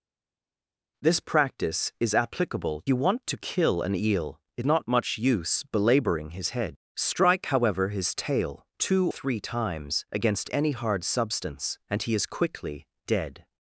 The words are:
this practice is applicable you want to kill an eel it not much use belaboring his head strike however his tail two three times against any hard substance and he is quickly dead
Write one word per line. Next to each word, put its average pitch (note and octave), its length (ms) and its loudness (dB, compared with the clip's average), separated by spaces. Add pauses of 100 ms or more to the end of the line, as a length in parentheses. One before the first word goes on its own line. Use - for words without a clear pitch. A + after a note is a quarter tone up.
(1000)
this E3 180 4
practice - 800 0
is A2 140 2
applicable G#2+ 720 0
you C3+ 80 4
want E3+ 320 0
to - 100 -4
kill B2 440 0
an G2 140 0
eel F2+ 440 0 (180)
it A#2+ 100 -2
not D3+ 240 2
much B2 300 0
use A2 460 0
belaboring G2+ 680 2
his F2+ 200 -6
head F#2+ 260 -4 (200)
strike - 500 2
however G#2 440 2
his G2+ 260 -2
tail G2+ 520 -2 (120)
two F#3 300 2
three C3 320 -2
times E2+ 680 -4
against G#2 420 0
any D3 200 0
hard G#2+ 320 -2
substance - 760 -4 (120)
and G#2 120 -2
he A2+ 120 0
is G#2 120 0
quickly - 600 -4 (200)
dead E2 380 -2 (200)